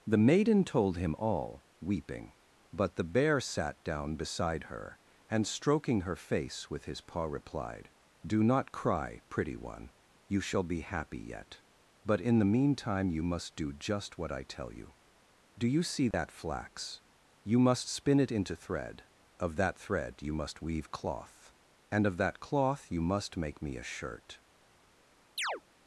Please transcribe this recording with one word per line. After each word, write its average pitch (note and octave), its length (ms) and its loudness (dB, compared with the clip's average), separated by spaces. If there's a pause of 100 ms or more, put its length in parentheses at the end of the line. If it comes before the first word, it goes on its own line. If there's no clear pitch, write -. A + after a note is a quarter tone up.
The A2 100 4
maiden F#3+ 460 8
told G2 340 2
him F2 180 0
all, D2+ 480 -2 (160)
weeping; C#2+ 580 -6 (360)
but G2 220 0
the G#2 80 -2
bear B2+ 360 2
sat D2+ 440 -4
down D2+ 320 -4
beside D#2+ 500 -2
her, G#1 340 -12 (300)
and A2 160 2
stroking C#3+ 560 0
her F2 140 -2
face - 560 -4
with D2 140 -8
his C#2+ 160 -8
paw, E2+ 240 -4
replied: B1 680 -8 (340)
"Do G#2+ 180 4
not B2+ 280 4
cry, C2+ 580 -2
pretty D#2 260 -2
one; A1+ 360 -12 (360)
you G2 140 0
shall F#2+ 220 0
be E2+ 180 -2
happy D2+ 380 -6
yet. G#1+ 420 -14 (420)
But G#2 160 2
in A#2 200 6
the G2+ 120 6
meantime A2+ 600 2
you D#2 100 0
must F2 340 -2
do D2 180 -4
just G2+ 440 -4
what D#2 140 -6
I C2+ 100 -6
tell B1+ 320 -10
you. A1 220 -16 (640)
Do A#2 100 2
you D3 140 2
see C#3+ 260 0
that F2 240 -2
flax? - 680 -8 (420)
You A2+ 160 4
must B2+ 260 4
spin - 340 2
it B2+ 120 2
into F#2+ 240 0
thread; C2 520 -6 (340)
of E2+ 160 -2
that F#2 200 2
thread C#2 460 -4
you D2 100 -4
must D2+ 300 -4
weave D#2+ 300 -4
cloth, - 600 -8 (360)
and G#2 160 4
of F2+ 120 2
that F#2 200 2
cloth C#3 540 -2
you E2+ 100 0
must F#2+ 340 0
make D#2 240 -4
me C#2 160 -4
a A#1+ 80 -10
shirt. - 540 -10 (1500)